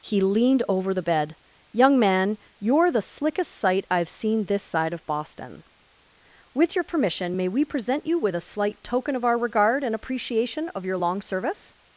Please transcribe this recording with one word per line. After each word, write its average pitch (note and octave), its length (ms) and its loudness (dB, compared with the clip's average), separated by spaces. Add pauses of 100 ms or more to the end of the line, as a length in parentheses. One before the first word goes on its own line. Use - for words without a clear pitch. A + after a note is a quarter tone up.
He - 180 0
leaned A#3 480 2
over F#3+ 260 0
the F3+ 100 -2
bed. D#3 320 0 (360)
"Young C4 280 6
man, G3 400 2 (200)
you're C#4+ 300 4
the A#3+ 140 0
slickest - 480 0
sight F#3+ 400 0
I've F3 180 0
seen A3 360 0
this G3+ 180 0
side D#3+ 300 0
of E3+ 120 -12
Boston. D3 580 -8 (920)
With D#4+ 180 2
your F4+ 100 -2
permission, F#3 540 -2
may F#3 140 0
we B3+ 160 0
present B3+ 400 -4
you E4+ 120 0
with G#3 160 0
a E3+ 80 -4
slight G#3 400 -2
token B3+ 340 -2
of A#3+ 100 -4
our A#3+ 120 2
regard A#3 460 2
and A3 100 -2
appreciation B3 760 -4
of F#3 160 -8
your F#3 120 -2
long F3+ 240 0
service?" - 540 -4 (240)